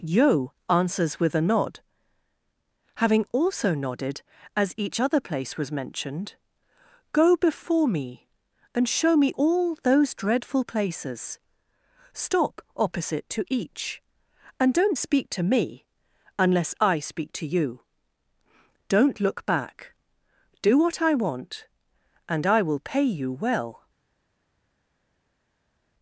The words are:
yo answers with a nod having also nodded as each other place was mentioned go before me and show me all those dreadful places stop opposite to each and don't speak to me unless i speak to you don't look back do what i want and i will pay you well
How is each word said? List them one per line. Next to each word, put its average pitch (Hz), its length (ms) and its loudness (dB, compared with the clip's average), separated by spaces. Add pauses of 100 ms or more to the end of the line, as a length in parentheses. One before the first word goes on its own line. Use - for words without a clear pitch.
yo 170 480 2 (160)
answers 175 520 0
with 165 160 0
a 160 60 2
nod 190 380 0 (1160)
having 220 360 2
also 262 440 0
nodded 135 480 -6 (340)
as 202 180 0
each - 240 -4
other 269 220 0
place 135 380 -6
was 143 160 -4
mentioned 143 600 -8 (760)
go 339 240 6
before 330 500 0
me 139 440 -4 (440)
and 240 140 0
show 330 300 2
me 277 160 4
all 339 440 0
those 269 360 2
dreadful 240 520 -2
places 170 760 -6 (760)
stop - 480 -2 (160)
opposite - 540 -4
to 220 180 -4
each - 540 -6 (580)
and 254 140 4
don't 359 240 2
speak - 340 -2
to 180 140 -4
me 170 420 -2 (540)
unless 180 400 2
i 185 180 2
speak - 360 -8
to - 120 -8
you 139 360 -2 (1080)
don't 240 320 4
look - 260 -2
back - 480 -4 (680)
do 214 160 4
what 330 240 2
i 320 140 2
want 160 540 -4 (600)
and 160 200 0
i 214 140 4
will 156 180 0
pay 277 240 -2
you 147 260 -2
well 131 540 -4 (2250)